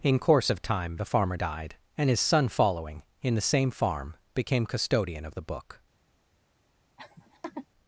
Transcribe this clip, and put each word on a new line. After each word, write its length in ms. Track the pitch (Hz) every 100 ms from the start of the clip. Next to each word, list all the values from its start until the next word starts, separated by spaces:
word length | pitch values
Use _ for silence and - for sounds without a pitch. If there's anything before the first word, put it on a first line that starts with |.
In 140 | 147 131
course 320 | - 147 -
of 140 | 101
time 340 | - 98 85 85
the 80 |
farmer 320 | 101 117 95
died, 420 | 87 85 78 78 - _ -
and 140 | 143
his 100 | 117
son 280 | - 160 131
following; 520 | - 107 85 78 76 _ _
in 120 | 131
the 160 | 113 -
same 200 | 139 135
farm, 460 | - 104 76 69 - _
became 320 | - - 127 110
custodian 580 | 123 - 120 90 78
of 100 | 80
the 80 | 85
book. 380 | 82 73 - - _ _ _ _ _ _ _ _ _ _ _ _ - - _ _ 320 - - _